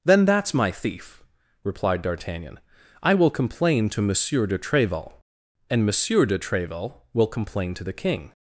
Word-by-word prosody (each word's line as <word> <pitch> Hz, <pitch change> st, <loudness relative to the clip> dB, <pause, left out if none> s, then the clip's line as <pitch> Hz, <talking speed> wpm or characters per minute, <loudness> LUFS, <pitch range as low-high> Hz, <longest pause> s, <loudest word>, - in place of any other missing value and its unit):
"Then 195 Hz, +2 st, +7 dB
that's 200 Hz, 0 st, +3 dB
my 115 Hz, -10 st, +2 dB
thief," -, -, -8 dB, 0.4 s
replied 100 Hz, -2 st, -2 dB
D'Artagnan. 85 Hz, -2 st, -7 dB, 0.4 s
"I 190 Hz, -, +5 dB
will 175 Hz, -5 st, +6 dB
complain 130 Hz, -3 st, 0 dB
to 110 Hz, -, -3 dB
Monsieur 105 Hz, -, +2 dB
de 95 Hz, 0 st, -2 dB
Tréville, -, -, -1 dB, 0.6 s
and 115 Hz, -3 st, +2 dB
Monsieur 105 Hz, -, +4 dB
de 100 Hz, -2 st, -1 dB
Tréville 85 Hz, +5 st, -5 dB, 0.2 s
will 115 Hz, -3 st, +3 dB
complain 100 Hz, -5 st, -5 dB
to -, -, -10 dB
the 95 Hz, +1 st, -7 dB
king." -, -, -4 dB
105 Hz, 155 wpm, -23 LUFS, 95-145 Hz, 0.6 s, Then